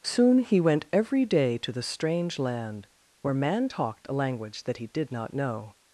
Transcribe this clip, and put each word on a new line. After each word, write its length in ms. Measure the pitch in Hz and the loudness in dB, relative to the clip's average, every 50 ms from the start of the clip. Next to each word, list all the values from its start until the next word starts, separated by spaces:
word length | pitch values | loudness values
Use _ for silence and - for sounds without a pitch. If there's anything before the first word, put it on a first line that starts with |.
| - | -10
Soon 360 | - - - 247 247 254 262 | -2 2 4 6 6 6 4
he 200 | 240 - 214 180 | 4 4 4 4
went 260 | 165 165 151 156 - - | 6 4 4 2 0 0
every 340 | - 196 220 - 277 269 262 | 0 0 0 2 2 0 2
day 320 | 220 190 156 135 123 117 120 | 4 4 4 4 2 0 -2
to 120 | - - | -4 -6
the 120 | 113 123 120 | -6 -6 -6
strange 560 | - - - - 156 165 170 175 170 - - | -6 -4 -2 -2 0 0 0 -2 -2 -2 -2
land 480 | 135 127 123 120 113 110 107 104 101 _ _ _ _ _ _ _ | -2 -2 -2 -4 -6 -8 -10 -12 -14 _ _ _ _ _ _ _
where 120 | - 143 135 | -4 -2 0
man 360 | 135 139 147 185 226 262 | 0 0 0 0 0 -2
talked 400 | 262 - - 143 113 107 _ - | -4 -2 -4 -4 -4 -4 _ -10
a 60 | - 135 | -6 -4
language 500 | 139 139 131 127 113 110 107 104 - - | -2 -2 -2 -2 -4 -8 -10 -12 -8 -6
that 140 | - 120 | -6 -6
he 100 | - 117 | -6 -8
did 240 | 107 - 160 156 - | -6 -4 -6 -4 -4
not 220 | 127 117 113 - - | -4 -6 -6 -6 -4
know. 420 | 135 139 131 113 107 107 110 - _ _ _ | -4 -4 -4 -4 -6 -8 -12 -18 _ _ _